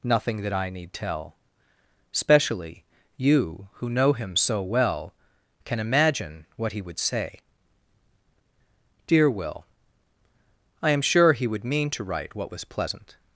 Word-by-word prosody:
"Nothing 115 Hz, -3 st, 0 dB
that 100 Hz, 0 st, -4 dB
I 95 Hz, -1 st, -2 dB
need 90 Hz, -1 st, -12 dB
tell, -, -, -7 dB, 0.8 s
specially. 115 Hz, -, +3 dB, 0.3 s
You, 125 Hz, -, +2 dB
who 120 Hz, -, -7 dB
know 130 Hz, +4 st, +4 dB
him 115 Hz, -8 st, -8 dB
so 100 Hz, +3 st, +4 dB
well, 120 Hz, +6 st, 0 dB, 0.5 s
can 115 Hz, -, -4 dB
imagine 110 Hz, -, +1 dB
what 115 Hz, -1 st, -3 dB
he 105 Hz, 0 st, -6 dB
would 85 Hz, -3 st, -13 dB
say." -, -, -2 dB, 1.6 s
"Dear 155 Hz, -2 st, +6 dB
Will! 100 Hz, -, -7 dB, 1.1 s
I 155 Hz, -, +2 dB
am 145 Hz, -2 st, +2 dB
sure 170 Hz, +1 st, +7 dB
he 125 Hz, -2 st, -3 dB
would 110 Hz, -2 st, -4 dB
mean 145 Hz, +3 st, 0 dB
to 120 Hz, -, -4 dB
write 95 Hz, -, -6 dB
what -, -, -7 dB
was -, -, -9 dB
pleasant." -, -, -7 dB
115 Hz, 140 wpm, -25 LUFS, 95-140 Hz, 1.6 s, sure